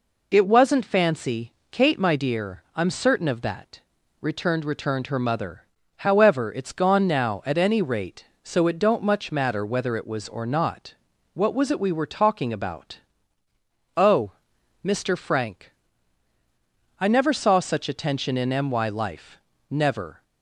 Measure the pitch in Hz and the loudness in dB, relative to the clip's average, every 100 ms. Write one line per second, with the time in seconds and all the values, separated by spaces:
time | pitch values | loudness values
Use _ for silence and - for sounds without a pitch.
0 | _ _ _ 196 196 226 262 277 - 190 | _ _ _ 2 6 6 6 2 0 0
1 | 170 156 - 113 117 _ _ - 277 - | 2 0 -4 -6 -8 _ _ 0 2 2
2 | 190 147 135 113 101 90 _ - 175 - | 0 2 0 -2 -4 -10 _ -2 -2 0
3 | 254 226 160 117 120 90 - - _ _ | 0 0 -2 -2 -6 -8 -14 -20 _ _
4 | _ _ 147 156 180 165 151 143 147 131 | _ _ -8 -4 -2 -2 -4 -4 -2 -4
5 | 127 135 123 113 95 82 _ _ _ _ | -2 -2 -2 -2 -4 -10 _ _ _ _
6 | 202 196 214 135 110 131 - - 185 196 | 0 6 6 4 -4 -6 -12 -2 2 4
7 | 190 143 120 98 135 151 190 220 147 113 | 2 2 0 -2 -2 0 2 0 0 -4
8 | 90 - _ _ - 180 170 170 208 226 | -6 -12 _ _ -4 0 0 2 0 2
9 | 202 208 - 147 131 104 104 123 123 113 | 0 -2 -2 -2 -2 -2 -2 -2 -2 -4
10 | - 110 98 117 117 147 147 - - _ | -4 -8 -8 -8 -4 0 -2 -4 -20 _
11 | _ _ _ 156 208 247 269 285 196 160 | _ _ _ -4 -2 0 -2 0 0 -2
12 | 151 - 214 214 123 107 98 80 _ - | -6 2 2 2 -6 -4 -6 -8 _ -20
13 | _ _ _ _ _ _ _ _ _ - | _ _ _ _ _ _ _ _ _ 2
14 | 202 170 104 _ _ _ _ _ 180 202 | 4 4 0 _ _ _ _ _ -4 -4
15 | - 180 - 147 113 95 - _ _ _ | -2 -4 0 0 0 -8 -20 _ _ _
16 | _ _ _ _ _ _ _ _ _ _ | _ _ _ _ _ _ _ _ _ _
17 | 196 240 269 269 220 190 - 151 - 139 | 2 4 2 2 4 4 2 -4 -4 -6
18 | 156 139 - 127 127 131 139 120 113 104 | -4 -2 -2 -2 0 -2 -2 0 -2 -2
19 | 104 78 - - _ _ _ 139 147 113 | -4 -6 -18 -20 _ _ _ 0 0 0
20 | 85 - _ _ | -10 -14 _ _